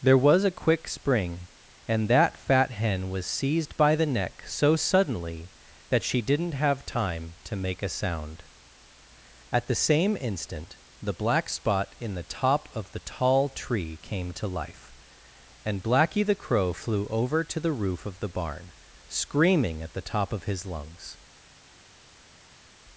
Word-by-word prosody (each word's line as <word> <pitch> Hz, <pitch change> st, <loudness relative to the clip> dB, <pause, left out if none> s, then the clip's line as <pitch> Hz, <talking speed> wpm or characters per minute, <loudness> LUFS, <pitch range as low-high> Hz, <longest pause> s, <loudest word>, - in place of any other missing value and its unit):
There 130 Hz, +1 st, +8 dB
was 145 Hz, +8 st, +6 dB
a 200 Hz, -, +4 dB
quick 165 Hz, -2 st, +1 dB
spring, 90 Hz, -10 st, -1 dB, 0.5 s
and 110 Hz, -1 st, +1 dB
that 160 Hz, +7 st, +6 dB
fat 130 Hz, 0 st, +3 dB
hen 100 Hz, -5 st, -2 dB
was 95 Hz, -2 st, -4 dB
seized 150 Hz, +3 st, -1 dB
by 150 Hz, 0 st, +6 dB
the 160 Hz, 0 st, +2 dB
neck 115 Hz, -, -2 dB
so 150 Hz, +2 st, +4 dB
suddenly 90 Hz, -, +1 dB, 0.4 s
that -, -, +3 dB
she 125 Hz, -, 0 dB
didn't 150 Hz, +8 st, 0 dB
have 140 Hz, -1 st, 0 dB
time 85 Hz, -8 st, -3 dB
to 110 Hz, -, -6 dB
make 95 Hz, 0 st, -4 dB
a 100 Hz, -, -1 dB
sound. 80 Hz, -4 st, -4 dB, 1.1 s
At 120 Hz, 0 st, +1 dB
the 125 Hz, -, +1 dB
same 170 Hz, -, +4 dB
instant 90 Hz, -, -6 dB, 0.3 s
the -, -, -2 dB
black -, -, +1 dB
spot 100 Hz, -1 st, -1 dB
in 110 Hz, -5 st, -6 dB
the 90 Hz, -, -6 dB
top 135 Hz, -, 0 dB
of 110 Hz, -6 st, -7 dB
the -, -, -6 dB
tall 135 Hz, +2 st, +2 dB
tree 85 Hz, -12 st, -4 dB
came 90 Hz, -4 st, -6 dB
to 95 Hz, +5 st, -5 dB
life, 90 Hz, -5 st, -8 dB, 0.7 s
and 100 Hz, -3 st, -3 dB
Blacky 155 Hz, -, +3 dB
the 205 Hz, -1 st, +3 dB
Crow 95 Hz, -, 0 dB
flew 105 Hz, 0 st, -2 dB
over 125 Hz, +9 st, +1 dB
to 160 Hz, -, -4 dB
the 165 Hz, 0 st, 0 dB
roof 100 Hz, -, -3 dB
of 95 Hz, -1 st, -10 dB
the 105 Hz, -, -3 dB
barn, 90 Hz, 0 st, -7 dB, 0.4 s
screaming 145 Hz, -, +2 dB
at 80 Hz, -, -11 dB
the 95 Hz, -, -5 dB
top 100 Hz, +3 st, -2 dB
of 100 Hz, -6 st, -5 dB
his 95 Hz, -2 st, -4 dB
lungs. 80 Hz, -2 st, -10 dB
110 Hz, 160 wpm, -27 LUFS, 90-145 Hz, 1.1 s, There